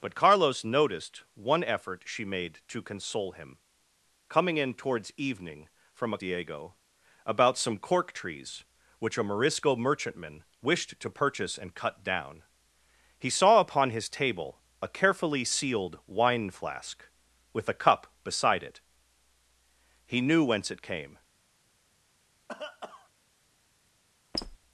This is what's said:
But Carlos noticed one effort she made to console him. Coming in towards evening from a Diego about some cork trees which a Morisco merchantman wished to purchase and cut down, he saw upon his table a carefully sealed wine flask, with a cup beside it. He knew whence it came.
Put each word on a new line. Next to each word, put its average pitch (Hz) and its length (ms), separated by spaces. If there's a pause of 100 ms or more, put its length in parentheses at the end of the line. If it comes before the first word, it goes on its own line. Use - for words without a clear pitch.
But - 140
Carlos 170 500
noticed 117 560 (140)
one 139 280
effort 98 440
she - 180
made 90 340 (100)
to 117 120
console 95 520
him. 71 260 (680)
Coming 170 300
in 135 160
towards 120 420
evening 90 540 (240)
from 117 200
a 101 80
Diego 87 580 (500)
about 123 320
some 110 200
cork 180 340
trees - 540 (340)
which 113 180
a 117 60
Morisco 127 520
merchantman 92 680 (180)
wished - 380
to 110 100
purchase - 480
and 90 160
cut 104 300
down, 82 400 (760)
he 131 120
saw 202 320
upon 135 300
his 110 180
table 92 500 (220)
a - 80
carefully 160 560
sealed 101 600
wine 113 460
flask, - 540 (460)
with 113 160
a 139 60
cup - 340 (160)
beside 101 380
it. - 200 (1200)
He 123 160
knew 156 220
whence 110 260
it - 140
came. 73 340 (3500)